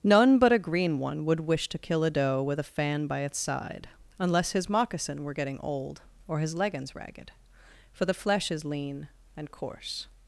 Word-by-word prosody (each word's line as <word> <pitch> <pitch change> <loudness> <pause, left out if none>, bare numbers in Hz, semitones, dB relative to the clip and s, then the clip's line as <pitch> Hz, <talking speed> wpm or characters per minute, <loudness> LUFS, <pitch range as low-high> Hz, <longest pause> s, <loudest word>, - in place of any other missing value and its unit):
None 220 +6 +9
but 250 -1 +7
a 235 - +7
green 170 -4 0
one 150 +3 -4
would 160 +1 +2
wish 160 -1 0
to 170 - -6
kill 160 0 -1
a 160 - +2
doe 135 -3 +1
with 145 +1 -2
a - - 0
fa'n 145 0 -2
by 140 - -3
its 140 0 -3
side, - - -4 0.3
unless 175 -1 +2
his 190 -2 -1
moccasin 175 -10 -1
were 145 0 -6
getting 135 -2 -4
old, 140 -3 -6 0.3
or 160 -1 -3
his 160 +1 -2
leggins 170 -8 -3
ragged, - - -15 0.6
for 185 - -1
the 190 - +2
flesh 200 -1 0
is 155 -2 -4
lean 145 0 -6 0.3
and 150 -2 -11
coarse. - - -8
155 Hz, 200 wpm, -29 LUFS, 145-180 Hz, 0.6 s, None